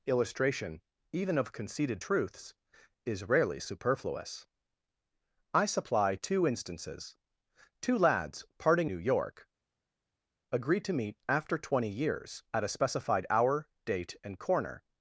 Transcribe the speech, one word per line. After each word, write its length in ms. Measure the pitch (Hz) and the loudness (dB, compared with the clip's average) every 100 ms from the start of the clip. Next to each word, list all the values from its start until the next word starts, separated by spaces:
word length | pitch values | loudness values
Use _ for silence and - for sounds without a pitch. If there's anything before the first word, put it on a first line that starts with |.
Illustration, 760 | - 127 113 - 135 - 95 78 _ _ _ | 2 2 2 2 0 0 -6 -8 _ _ _
even 240 | 175 190 156 | -4 0 0
of 140 | 120 | -2
conceded 500 | - 104 - 143 98 | -6 -8 -2 -2 -2
truths, 560 | - 196 98 - - _ _ - _ _ | -2 -2 -2 -6 -20 _ _ -20 _ _
is 200 | - 98 | -6 -6
rarely 340 | 95 143 113 71 | 2 4 4 -2
superfluous. 880 | - 98 120 135 95 69 - - - _ _ _ _ _ _ _ _ _ _ | -8 -2 0 0 -2 -4 -8 -14 -18 _ _ _ _ _ _ _ _ _ _
I 120 | 160 | 0
supply 500 | 208 - - 110 98 | 2 -2 0 2 2
two 320 | 98 - 190 160 | 0 -2 2 2
instances. 720 | 117 - 85 - 69 - _ _ _ _ _ - _ | 0 -6 -10 -10 -12 -14 _ _ _ _ _ -20 _
Two 180 | - 247 | 0 4
lads, 460 | 165 107 76 - - _ | 6 4 -2 -10 -18 _
parting 320 | 156 170 156 | 4 4 4
New 120 | 90 | 0
York, 500 | 98 113 55 - - _ _ _ _ _ _ _ _ _ _ | 2 2 2 -8 -20 _ _ _ _ _ _ _ _ _ _
agree 280 | 123 120 196 | -4 0 0
to 120 | 202 | 2
meet 240 | 156 107 - - | -2 -2 -6 -2
"After 300 | 143 - 151 | -2 0 -4
Twenty 320 | - 131 110 | 0 0 0
Years" 540 | 101 147 90 - - _ | -2 -2 -2 -8 -16 _
at 100 | 113 | -2
a 40 | 104 | -2
specified 580 | - 135 135 - 101 92 | 0 0 0 0 0 2
hour, 380 | 110 123 147 - _ | 4 4 2 -4 _
date, 320 | - 95 87 - | -4 -4 -4 -10
and 140 | 101 92 | -12 -8
corner. 440 | - 175 82 123 _ _ | 0 0 0 -8 _ _